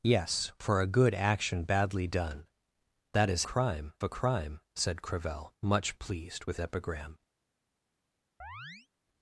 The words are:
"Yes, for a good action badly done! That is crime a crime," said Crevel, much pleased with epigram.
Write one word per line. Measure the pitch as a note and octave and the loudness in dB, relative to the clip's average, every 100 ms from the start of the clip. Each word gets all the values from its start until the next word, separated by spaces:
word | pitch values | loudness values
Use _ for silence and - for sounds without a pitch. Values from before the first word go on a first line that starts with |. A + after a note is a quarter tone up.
"Yes, | A2+ A2+ E2 - - - | 6 4 2 -4 -4 -6
for | - G2 | 0 2
a | F#2+ | 4
good | B2 B2+ | 6 4
action | G2 G2+ G#2 - F#2 | 4 2 2 0 -2
badly | E2+ G2 G2+ G2 F2+ | 2 2 2 0 0
done! | F2+ E2 D2+ D#2+ _ _ _ _ _ _ | 0 -2 -6 -12 _ _ _ _ _ _
That | G#2 G#2 | 2 4
is | F2 | 2
crime | - B2 B2+ D#2 D2+ _ | 0 0 0 -2 -6 _
a | G2 | -6
crime," | - B2+ B2+ D2+ D#2 _ | 0 0 0 -2 -10 _
said | - - E2+ | -4 -2 -2
Crevel, | - F2+ D#2+ D2 - _ | -4 -4 -4 -6 -12 _
much | G2+ G2+ - - | 2 2 0 -8
pleased | - F2 E2 - - | -6 -6 -6 -10 -6
with | F2 | -4
epigram. | E2+ F#2 E2+ D#2 D2+ D2+ _ _ _ _ _ _ _ _ _ _ _ _ G#5+ C6+ C6+ - _ _ _ _ | -4 -4 -4 -6 -10 -16 _ _ _ _ _ _ _ _ _ _ _ _ -14 -12 -14 -16 _ _ _ _